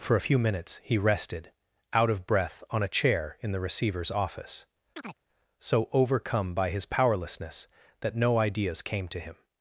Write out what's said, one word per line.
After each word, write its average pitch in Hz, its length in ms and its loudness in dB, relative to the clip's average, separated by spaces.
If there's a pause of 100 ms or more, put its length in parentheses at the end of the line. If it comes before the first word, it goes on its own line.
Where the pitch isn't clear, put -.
For - 140 4
a 101 40 4
few 131 220 2
minutes 104 460 0
he 117 120 2
rested, 95 540 0 (420)
out 117 160 4
of 98 160 -2
breath, 92 460 0
on 107 140 0
a 95 40 -4
chair 85 520 0
in 104 100 -4
the 95 80 -2
receiver's 92 540 -2
office, - 520 -4 (960)
so 113 320 0
overcome 120 640 0
by 92 160 0
his 95 160 -4
powerlessness 92 800 0 (320)
that 110 160 -4
no 120 220 2
ideas 104 440 0
came 95 280 -6
to 87 100 -8
him. 80 160 -12 (240)